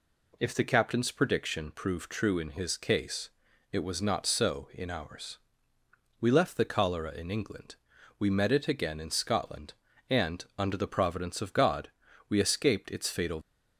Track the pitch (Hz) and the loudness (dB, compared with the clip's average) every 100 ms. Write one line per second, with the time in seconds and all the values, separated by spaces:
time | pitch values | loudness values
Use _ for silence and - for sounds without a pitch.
0 | _ _ _ _ 120 - 110 120 110 120 | _ _ _ _ -2 0 4 4 4 0
1 | 120 - 123 85 - - 78 - 101 85 | -2 -2 0 0 -2 -6 -8 -4 -2 -2
2 | - - 107 90 78 73 87 - - 95 | -6 -2 0 2 -2 -6 -6 -4 0 0
3 | - - - _ _ _ _ 98 85 87 | 0 -10 -10 _ _ _ _ -4 -2 -2
4 | 104 87 - - 107 69 - - 90 85 | 0 0 0 2 2 0 -8 -10 -8 -8
5 | 73 - - - _ _ _ _ _ _ | -10 -14 -14 -16 _ _ _ _ _ _
6 | _ _ 117 139 175 - - - 95 87 | _ _ 4 6 4 0 0 2 2 0
7 | 80 73 85 110 - - - - _ - | -6 -8 -6 -4 -6 -12 -18 -20 _ -20
8 | - _ 104 98 101 143 143 139 80 78 | -20 _ 2 4 4 4 2 -2 -2 -4
9 | 80 - - 110 - 71 76 - _ _ | -2 -2 2 0 0 -12 -14 -20 _ _
10 | _ 127 82 87 - - 98 95 101 - | _ 0 2 -4 -10 -2 -2 0 -2 2
11 | 90 87 87 - 104 - 127 73 - _ | 2 0 -6 -6 -2 2 2 2 -8 _
12 | _ - _ 104 98 - 147 98 - 98 | _ -20 _ 2 4 4 2 2 -2 -6
13 | - - 85 80 - _ _ | -4 -2 -4 -4 -10 _ _